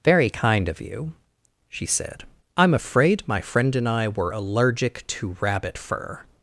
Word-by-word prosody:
"Very 160 0 +6
kind 110 -6 +1
of - - -6
you," 160 +1 -9 0.6
she - - -7
said. - - -1 0.3
"I'm 180 -1 +7
afraid 195 +7 +3
my 100 -4 -1
friend 125 +7 +1
and 120 -2 0
I 115 -1 0
were 105 0 -3
allergic 120 +4 0
to 95 -5 -6
rabbit 100 -1 -2
fur." - - -7
120 Hz, 160 wpm, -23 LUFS, 100-140 Hz, 0.6 s, I'm